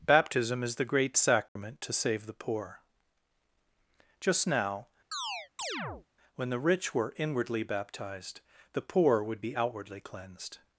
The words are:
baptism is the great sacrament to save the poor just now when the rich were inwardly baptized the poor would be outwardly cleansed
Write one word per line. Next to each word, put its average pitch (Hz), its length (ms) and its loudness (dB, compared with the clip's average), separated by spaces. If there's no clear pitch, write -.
baptism 127 580 4
is 120 140 -4
the 131 80 0
great 135 300 0
sacrament 110 680 2
to - 120 -6
save 110 320 -2
the 107 80 -10
poor 107 460 -6
just - 280 2
now 104 400 0
when 127 160 -4
the 123 80 0
rich 175 360 2
were 113 220 0
inwardly 120 460 0
baptized 101 800 -8
the 139 100 -2
poor 135 400 6
would 107 180 -4
be 117 180 -6
outwardly 107 440 -4
cleansed 92 600 -14